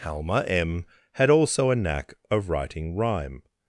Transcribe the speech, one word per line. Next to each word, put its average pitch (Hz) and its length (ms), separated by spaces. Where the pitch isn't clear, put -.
Alma 80 420
M, 85 400
had 135 160
also 147 400
a 127 60
knack 80 380
of 104 160
writing 80 480
rhyme. 90 460